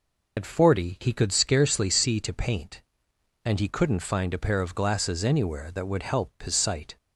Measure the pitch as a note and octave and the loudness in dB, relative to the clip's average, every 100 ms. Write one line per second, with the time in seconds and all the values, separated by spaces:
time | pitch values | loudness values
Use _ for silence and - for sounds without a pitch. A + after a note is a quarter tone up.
0 | _ _ _ - - - E3 A#2+ F2 G2 | _ _ _ -8 -6 4 6 6 0 -4
1 | - - A2 - - C3 C#3+ - G2 - | -4 0 2 2 2 4 4 2 2 2
2 | - A2 - G2+ - G#2 D#2 - _ _ | 2 0 -2 -4 -2 -2 -6 -20 _ _
3 | _ _ _ _ A#2+ G2 G2+ - E3+ F#2 | _ _ _ _ -2 0 0 0 0 0
4 | - G2 F#2 F2+ - G2+ F2+ - G2+ G#2 | 0 -2 -2 -2 0 0 0 -2 0 0
5 | - E2+ A2 D3+ F#2 D2 D2+ F#2 F#2+ G2 | -2 -2 0 2 0 -4 -8 -8 -4 -4
6 | - C3+ F#2+ _ - - - E2+ - - | -2 -2 -2 _ -4 -2 -2 -4 -10 -20
7 | _ | _